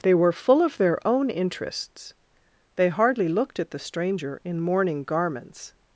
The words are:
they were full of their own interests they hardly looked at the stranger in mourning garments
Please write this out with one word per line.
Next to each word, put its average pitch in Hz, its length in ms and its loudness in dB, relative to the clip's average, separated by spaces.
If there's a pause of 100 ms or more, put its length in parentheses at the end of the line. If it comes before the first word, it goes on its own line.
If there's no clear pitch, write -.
they 185 120 6
were 175 160 4
full 277 320 4
of 320 160 -2
their 175 180 4 (100)
own 262 220 2
interests - 840 -8 (600)
they 180 140 2
hardly 220 380 0
looked 190 320 -2
at 160 100 -6
the 143 80 -10
stranger 170 640 -6
in 170 160 -6
mourning 175 440 0
garments 156 720 -6 (200)